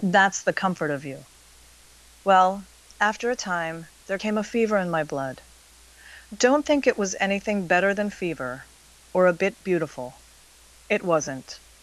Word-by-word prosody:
"That's 195 0 +5
the - - 0
comfort 175 -5 -2
of 145 -1 -5
you. 135 -1 -12 1.0
Well, 190 0 +5 0.3
after 215 +3 +1
a 250 - 0
time 165 -6 -4 0.2
there 195 - -3
came 215 +2 -2
a - - -1
fever 225 -1 0
in 180 -3 -1
my 160 -1 0
blood. 135 - -7 0.9
Don't 280 +6 +4
think 285 -3 +2
it 250 - +4
was 200 -2 -2
anything 200 0 -1
better 180 +3 +4
than 205 0 -2
fever 145 -10 -7 0.5
or 185 0 +5
a 180 - +6
bit 195 +3 -2
beautiful. 160 -9 -4 0.7
It 210 -1 +1
wasn't. 150 - -2
190 Hz, 150 wpm, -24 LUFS, 165-205 Hz, 1.0 s, a